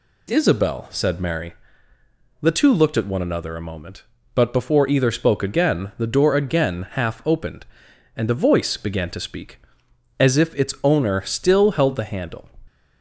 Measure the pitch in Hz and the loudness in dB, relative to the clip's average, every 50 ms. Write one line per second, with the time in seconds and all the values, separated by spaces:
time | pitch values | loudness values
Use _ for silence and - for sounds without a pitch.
0 | _ _ _ _ _ - 220 311 302 208 139 101 101 85 69 62 - - - - | _ _ _ _ _ 0 0 2 4 4 4 4 2 -2 -2 -6 -12 -12 -8 -2
1 | - 95 87 85 90 87 82 80 85 85 - _ - _ - _ _ _ _ _ | -2 -2 -2 -2 -4 -4 -4 -4 -6 -10 -14 _ -20 _ -20 _ _ _ _ _
2 | _ _ _ _ _ _ _ _ - 160 160 - - 285 247 160 156 143 - 120 | _ _ _ _ _ _ _ _ 0 0 2 4 4 4 6 6 4 4 2 -2
3 | 98 98 95 92 90 87 87 85 82 82 82 82 82 82 82 80 76 87 98 - | -2 0 -4 -4 -2 -2 -4 -6 -6 -6 -8 -8 -8 -10 -10 -12 -14 -16 -18 -20
4 | _ _ _ _ _ _ _ 123 123 117 - 127 - - 156 147 139 - 143 139 | _ _ _ _ _ _ _ 0 0 2 0 -4 0 2 2 2 4 4 2 2
5 | 127 120 113 - - 123 107 - - 98 104 160 180 160 98 85 95 98 - - | 2 0 -2 2 2 2 2 2 -2 -2 0 0 0 0 0 -2 -6 -10 -6 -6
6 | 117 117 113 135 143 151 135 147 143 123 156 170 156 101 87 87 90 - - 135 | -6 0 2 2 2 2 2 0 -2 -2 0 0 0 0 -2 -6 -10 -8 -4 -4
7 | 120 113 110 - - 151 165 160 - 85 80 - - - - - - - - _ | -4 -4 -4 -4 -2 -2 -2 -2 -2 -10 -10 -12 -20 -20 -20 -20 -20 -20 -20 _
8 | _ _ _ - 113 110 120 127 190 285 285 131 - - - - - 104 95 98 | _ _ _ -4 -2 -2 0 2 4 4 4 4 2 -2 -8 -6 -6 -4 -4 -4
9 | 87 87 - - - - - 85 85 - - _ _ _ _ _ _ _ _ _ | -4 -4 -6 -10 -12 -10 -12 -14 -14 -14 -20 _ _ _ _ _ _ _ _ _
10 | _ _ _ - 131 135 127 143 165 165 - 139 135 - - - - 143 151 151 | _ _ _ 2 2 4 4 2 0 0 0 -4 -4 -4 -4 -2 0 2 2 2
11 | 127 104 95 95 - - - - - 180 185 196 202 214 - - 139 135 135 - | 2 0 0 -2 -2 -6 -10 -2 2 2 4 4 4 2 2 2 0 0 0 -4
12 | 107 - 104 95 87 82 - - - - - - - - _ _ _ _ _ _ | -8 -6 -8 -8 -8 -10 -12 -16 -18 -20 -20 -20 -20 -20 _ _ _ _ _ _